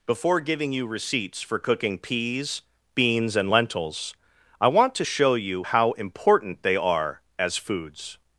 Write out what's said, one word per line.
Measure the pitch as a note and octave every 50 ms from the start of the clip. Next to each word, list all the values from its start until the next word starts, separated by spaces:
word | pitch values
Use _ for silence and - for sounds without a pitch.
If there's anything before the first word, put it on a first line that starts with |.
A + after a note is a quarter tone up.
| _
Before | - A#2+ - - E3+ F3+ E3+
giving | C#3+ D3+ D#3+ D3 D3+ C#3 C3
you | C3 B2+
receipts | A2 A2 G#2 - - - B2 G2+ F2+ - -
for | - - A2+ G#2
cooking | - B2+ A#2 - - G#2+ F#2+
peas, | F2 - - B2 A#2 A#2 A#2+ B2 C3 C#3+ D3 - - _ _ _ _ _ _ _
beans, | C#3 B2 A#2+ A#2 A#2 A2+ A2+ G2+
and | G#2+ F#2+ G2
lentils, | G#2+ A#2 A#2 A2 - F#2 E2 D#2 D#2 - - - - _ _ _ _ _ _ _ _ _
I | A2+
want | B2 D3 G#3 B3 C4 B3+
to | - E3
show | - - - C#3+ C3+ B2
you | A#2 G2+ F#2+ F#2 F#2
how | F2+ - - A#2 A#2 A#2 -
important | - G#2 F#2 _ - - G#3 G#3 E3 A2 F#2+ F2 _ -
they | G2 F#2
are | F#2 E2 F#2 E2+ D#2+ D#2 D2+ C#2 - _ _ _ -
as | F#2 F2 -
foods. | - - - G#2+ F2 D#2+ D2+ D2+ - - - - _ _ _ _